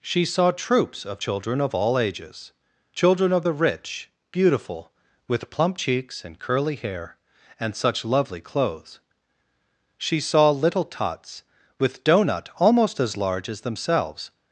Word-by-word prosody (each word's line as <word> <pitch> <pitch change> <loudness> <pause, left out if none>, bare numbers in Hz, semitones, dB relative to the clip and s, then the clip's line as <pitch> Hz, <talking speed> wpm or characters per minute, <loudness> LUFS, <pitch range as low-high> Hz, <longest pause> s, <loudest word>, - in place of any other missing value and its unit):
She 175 -1 0
saw 180 +2 +3
troops 230 +7 0
of 100 0 -9
children 115 +7 -3
of 140 -1 -1
all 125 +3 +1
ages, 105 -7 -5 0.4
children 185 +1 +4
of 180 -1 +2
the 170 -1 0
rich, 165 +3 -2 0.2
beautiful, 180 - 0 0.3
with 120 -2 -3
plump 175 +5 0
cheeks 130 - -3
and 80 -2 -15
curly 140 +4 -1
hair, 95 -9 -8 0.4
and 110 -2 -4
such 120 +1 0
lovely 115 -7 -1
clothes. - - -4 1.0
She 165 - 0
saw 150 0 +5
little 165 +5 +1
tots, - - -7 0.4
with 130 -1 -1
doughnut 180 +7 +3
almost 215 +2 +4
as 115 -7 0
large 95 -2 -3
as 110 -2 -8
themselves. 115 -4 -2
140 Hz, 140 wpm, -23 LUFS, 110-175 Hz, 1.0 s, saw